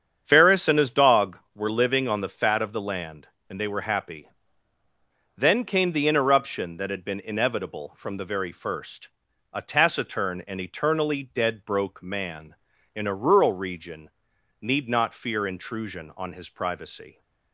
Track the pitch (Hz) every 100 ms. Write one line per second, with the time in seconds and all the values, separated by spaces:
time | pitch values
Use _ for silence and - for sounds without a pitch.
0 | _ _ - 151 175 190 - 151 135 139
1 | 139 113 95 90 _ 107 107 113 123 135
2 | 127 104 95 - 113 107 107 110 101 92
3 | 82 76 - _ _ 95 104 101 107 101
4 | - 78 - _ _ _ _ _ _ _
5 | _ _ _ - 135 226 233 190 185 156
6 | 147 151 131 139 135 - 87 85 95 95
7 | 92 101 107 107 123 110 90 78 73 -
8 | - 98 92 101 92 82 107 82 - -
9 | - _ _ _ _ 104 - 147 165 -
10 | 117 - 98 90 87 95 92 - 151 160
11 | 151 143 131 123 113 110 - 98 98 -
12 | 90 98 92 78 78 - _ _ _ 107
13 | 104 95 131 196 143 92 95 85 85 78
14 | 78 _ _ _ _ _ 107 139 120 120
15 | 113 - 120 107 98 92 - 113 110 90
16 | 78 - 90 87 87 - 90 87 82 -
17 | - _ _ _ _